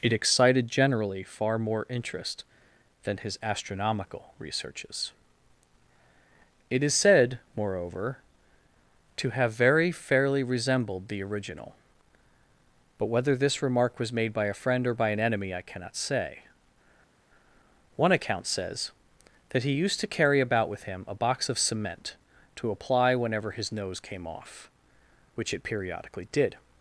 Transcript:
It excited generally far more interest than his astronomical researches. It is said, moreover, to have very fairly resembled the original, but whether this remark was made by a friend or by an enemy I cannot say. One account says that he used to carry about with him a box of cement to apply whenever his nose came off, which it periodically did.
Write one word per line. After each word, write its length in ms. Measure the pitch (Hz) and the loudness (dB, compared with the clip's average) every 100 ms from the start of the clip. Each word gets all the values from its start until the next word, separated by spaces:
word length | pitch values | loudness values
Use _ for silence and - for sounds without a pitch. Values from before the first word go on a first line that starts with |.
It 120 | 120 | 2
excited 540 | 110 - - 127 127 120 | 2 2 6 6 6 2
generally 560 | - 139 120 104 98 | 2 4 4 -2 -4
far 360 | 92 - 107 113 | -10 -4 -2 0
more 260 | 110 110 - | 0 -2 -4
interest 560 | 123 - - - - - _ _ _ _ _ | -6 -6 -8 -8 -10 -16 _ _ _ _ _
than 120 | - 98 | -6 -4
his 200 | 107 - | -6 -6
astronomical 880 | 110 101 - 98 107 107 - - - - | -4 -4 -6 -2 -2 -2 -4 -12 -16 -16
researches. 720 | 76 - - - - - - _ _ _ _ _ _ _ _ _ _ _ _ _ _ _ _ | -8 -8 -8 -12 -12 -10 -10 _ _ _ _ _ _ _ _ _ _ _ _ _ _ _ _
It 120 | 131 | 0
is 120 | 143 | 2
said, 420 | - 202 180 123 127 _ | 4 8 8 6 0 _
moreover, 640 | - 104 92 87 87 113 135 _ _ _ _ _ _ _ _ _ - | -4 -2 -2 -6 -4 -6 -6 _ _ _ _ _ _ _ _ _ -6
to 120 | 131 | -4
have 240 | 120 120 | 2 0
very 380 | 110 123 156 175 | 4 6 6 2
fairly 500 | 165 - 135 139 139 | -2 2 2 4 0
resembled 680 | 123 127 120 131 107 95 95 | 0 0 2 2 0 -6 -6
the 120 | 101 | -6
original, 540 | 98 104 101 76 55 - _ _ _ _ _ _ _ _ _ _ _ _ | -4 -6 -6 -12 -14 -18 _ _ _ _ _ _ _ _ _ _ _ _
but 120 | 107 | 0
whether 260 | 117 131 | 2 2
this 260 | 127 139 - | 2 2 0
remark 380 | 139 123 123 - | 0 2 2 0
was 140 | 117 | -4
made 200 | 117 113 | -2 -2
by 120 | 110 | 0
a 100 | 104 | -2
friend 320 | 98 131 127 123 | 0 0 2 0
or 80 | |
by 140 | 117 110 | 0 0
an 100 | 107 | 2
enemy 340 | 113 107 95 | 0 0 -4
I 80 | 90 | -8
cannot 340 | - - 87 | -10 -14 -12
say. 440 | - - 135 78 69 - _ _ _ _ _ _ _ _ _ _ _ _ _ _ - | -8 -4 -2 -4 -10 -20 _ _ _ _ _ _ _ _ _ _ _ _ _ _ 2
One 160 | 165 | 4
account 340 | 170 - 92 - | 4 2 -4 -2
says 440 | - 90 - - _ _ _ - _ _ | -4 -4 -6 -10 _ _ _ -20 _ _
that 100 | 131 | -2
he 100 | 135 | 0
used 300 | 139 190 - | 0 0 -2
to 60 | 214 | -4
carry 340 | - 147 143 | 2 4 6
about 280 | 127 117 113 | 4 2 2
with 140 | 104 | -4
him 220 | - 95 - | -8 -10 -10
a 80 | |
box 340 | 101 117 131 - | -2 0 0 -2
of 100 | 117 | 0
cement 560 | - 110 101 85 - - _ _ _ - | -2 -2 -4 -8 -14 -16 _ _ _ -6
to 140 | 117 | -6
apply 440 | 101 - 127 123 | -6 0 4 4
whenever 360 | 127 117 107 107 | 2 0 -2 -4
his 200 | 107 107 | -6 -6
nose 300 | 107 95 92 | -6 -6 -8
came 260 | - 95 82 | -10 -12 -10
off, 440 | 78 - - - _ _ _ _ _ _ - | -12 -16 -20 -20 _ _ _ _ _ _ -8
which 160 | 110 | -6
it 100 | 98 | -6
periodically 640 | - 110 92 82 - - - | -4 -6 -4 -8 -10 -12 -4
did. 240 | 147 123 - _ _ | 0 0 -2 _ _